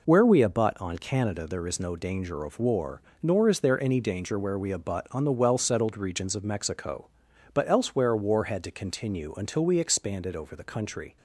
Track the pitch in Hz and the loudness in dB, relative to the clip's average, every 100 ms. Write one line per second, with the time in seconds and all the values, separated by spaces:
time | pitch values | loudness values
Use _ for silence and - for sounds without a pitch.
0 | - 175 240 185 107 101 107 - 90 82 | 6 6 8 8 6 4 2 0 -8 -8
1 | - 131 117 82 80 92 87 - 90 85 | -2 0 0 -2 -6 -6 -4 -4 -6 -4
2 | 90 95 90 76 73 - 120 107 71 69 | -4 -4 -4 -6 -8 -2 0 0 -4 -10
3 | _ _ 160 190 220 190 135 131 135 127 | _ _ 0 4 4 4 2 2 2 0
4 | 110 90 90 104 98 98 98 90 80 87 | 0 -4 -4 -2 -2 -2 -2 -4 -4 -6
5 | - 127 147 123 123 123 - 117 110 107 | -6 -2 -2 2 4 4 0 0 0 -2
6 | 95 87 95 101 104 104 - - - - | -6 -4 -4 -4 -4 -4 -4 -6 -8 -10
7 | - _ _ _ - - 139 214 247 135 | -12 _ _ _ -4 -2 2 2 2 2
8 | 123 110 101 107 101 98 82 - 95 - | 2 2 2 2 0 -4 -6 -8 -8 -6
9 | 110 92 76 - 101 156 165 175 165 - | -4 -4 -6 -8 -4 -2 2 0 0 -2
10 | 104 98 90 85 76 - - 113 107 - | -2 -6 -6 -8 -10 -14 -10 -6 -6 -8
11 | 73 _ | -14 _